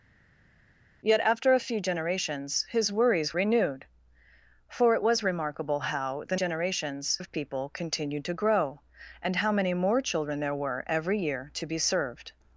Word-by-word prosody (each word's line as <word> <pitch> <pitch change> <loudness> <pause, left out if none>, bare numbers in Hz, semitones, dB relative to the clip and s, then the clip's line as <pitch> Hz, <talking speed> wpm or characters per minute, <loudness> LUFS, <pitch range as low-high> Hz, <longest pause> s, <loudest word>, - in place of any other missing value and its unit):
Yet 220 0 +6
after 230 +4 +4
a 255 - +6
few 230 -3 -3
generations 160 -6 -1
his 220 -3 +1
worries 200 -9 +3
renewed, 190 - +1 0.8
for 235 -2 +4
it - - 0
was 225 -1 +3
remarkable 155 -5 -2
how 135 +1 -3
the 185 - -1
generations 165 -6 -1
of 185 +1 -13
people 140 -3 -5
continued 150 -4 -4
to 175 -1 -3
grow, 195 -9 +1 0.4
and 180 +1 -1
how 215 +3 +3
many 195 -3 +1
more 195 +9 +2
children 150 - -2
there 145 -1 -1
were 140 -1 -3
every 165 +6 0
year 145 -6 -3
to 165 - -4
be 160 +1 -4
served. 160 - 0
170 Hz, 155 wpm, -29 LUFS, 145-205 Hz, 0.8 s, Yet